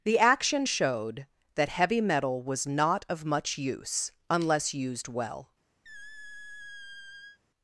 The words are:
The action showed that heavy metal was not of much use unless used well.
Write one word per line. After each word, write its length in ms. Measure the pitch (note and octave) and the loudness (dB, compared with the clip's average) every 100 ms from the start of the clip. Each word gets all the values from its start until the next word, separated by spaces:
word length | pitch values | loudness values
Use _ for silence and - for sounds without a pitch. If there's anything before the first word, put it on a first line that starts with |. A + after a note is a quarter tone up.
The 140 | G#3+ A3 | 4 6
action 480 | A3+ C4+ - C#4+ | 6 6 2 0
showed 600 | C4+ - D3 A#2+ A2 A#2+ C3+ _ _ - | 0 2 2 0 -4 -8 -14 _ _ -2
that 120 | D3 | 0
heavy 320 | - F3+ A#3 | 4 4 4
metal 420 | G#3+ D3 C3+ B2+ | 4 2 2 -2
was 240 | B2+ C3 C#3 | -2 -4 -2
not 380 | C#3+ D#3 G3 - | 2 2 2 -2
of 160 | E3+ D#3 | -6 0
much 320 | D3 - - | -2 -2 -4
use 540 | C3+ A2 - - - _ _ | -4 -4 -4 -4 -4 _ _
unless 440 | E3+ D#3+ D3+ - | 0 2 2 0
used 340 | C#3+ C3 B2 - | -4 -4 -6 -6
well. 420 | A#2+ A2+ C#3 C3 _ _ _ A5+ G#5+ G#5+ G#5+ G#5+ G#5+ G#5+ G#5+ G#5 G5+ G5 G5 C6+ - G5+ G5+ _ _ | -6 -6 -8 -14 _ _ _ -20 -16 -14 -14 -14 -16 -16 -16 -16 -16 -16 -18 -20 -20 -20 _ _ _